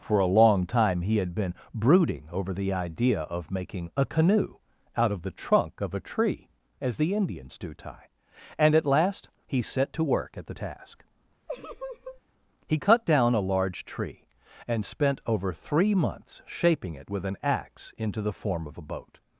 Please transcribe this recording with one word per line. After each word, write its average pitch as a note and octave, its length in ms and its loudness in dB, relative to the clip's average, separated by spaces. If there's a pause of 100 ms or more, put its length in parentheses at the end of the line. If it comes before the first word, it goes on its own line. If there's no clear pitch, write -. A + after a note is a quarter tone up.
For G#2+ 160 0
a G2 80 4
long G2 400 6
time G2 380 2
he G#2+ 140 2
had F2+ 180 0
been F#2 180 -2 (220)
brooding A2+ 560 4
over F#2 240 -2
the G2 180 0
idea F#2 480 0
of E2+ 300 -4
making F#2 440 -4
a C#3 100 2
canoe E3+ 520 0 (400)
out A#2 140 2
of F#2+ 100 -4
the F#2 100 -6
trunk - 480 0
of F#2+ 140 -2
a G2 60 -2
tree, - 500 -2 (320)
as B2 160 -2
the E3 160 0
Indians G2+ 440 -4
do; E2 180 -8
tie - 320 -14 (500)
and D#3 160 6
at D#3 120 4
last D#3 440 2 (160)
he C3 160 0
set - 320 -2
to D#3+ 100 -2
work B2+ 340 0
at F#2 100 -10
the - 80 -8
task. - 520 -10 (1600)
He D#3 120 0
cut A#3 280 2
down B2 280 4
a A2 60 2
large F#2+ 460 -2
tree, - 400 -8 (400)
and A2+ 180 -2
spent C#3 420 -2
over F#2+ 280 0
three F#3+ 400 0
months - 520 -2
shaping D#3+ 480 0
it C#2 180 -10
with G2 160 -2
an F#2+ 180 -2
axe - 540 -4
into A2 240 -2
the G2+ 120 -2
form E2+ 320 -4
of C#2+ 120 -12
a - 40 -10
boat. D2 380 -10 (200)